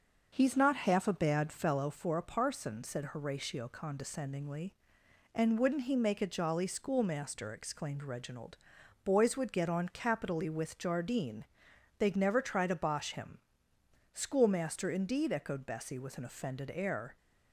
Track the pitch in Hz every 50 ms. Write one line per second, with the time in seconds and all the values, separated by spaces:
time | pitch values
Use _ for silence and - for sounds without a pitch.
0 | _ _ _ _ _ _ - - 262 262 - 262 269 285 277 - - 208 170 190
1 | - 220 180 - 170 151 147 147 151 156 - - - 170 139 139 139 147 - -
2 | - 180 156 165 170 - - 226 240 285 254 - - 135 107 113 127 - - -
3 | 147 143 - 156 143 147 139 139 - - - 143 117 123 - - - 147 143 135
4 | 135 - - - 147 135 135 139 143 147 143 151 170 196 _ _ _ _ _ _
5 | _ _ - _ _ _ - - 226 226 226 220 254 269 277 302 240 247 277 247
6 | 226 208 208 - 214 180 - - 175 160 165 170 185 185 - - - - 269 254
7 | 226 185 156 147 143 - - - 101 107 110 - - - - - 165 147 143 143
8 | 143 139 123 123 123 - 123 120 117 - - _ - - - - - - - _
9 | _ 202 190 202 226 247 - 269 262 208 - 185 170 170 170 170 175 180 _ -
10 | - 233 226 220 - 190 175 160 - 156 156 156 165 - - - - 180 170 175
11 | 175 175 240 240 156 117 107 107 135 _ _ _ - - - - _ _ _ _
12 | 220 202 185 196 190 196 202 254 - - - 196 180 180 190 156 - 156 151 147
13 | - - - - - - - - _ _ _ _ _ _ _ _ _ _ _ _
14 | _ _ _ - - - 311 277 240 214 190 175 165 151 - - - 175 143 190
15 | 190 185 254 277 311 294 180 143 - - 143 135 135 - 113 113 - - 135 127
16 | 131 139 - - 127 117 - - - 135 131 127 139 135 - 165 196 196 151 104
17 | 113 131 - _ _ _ _ _ _ _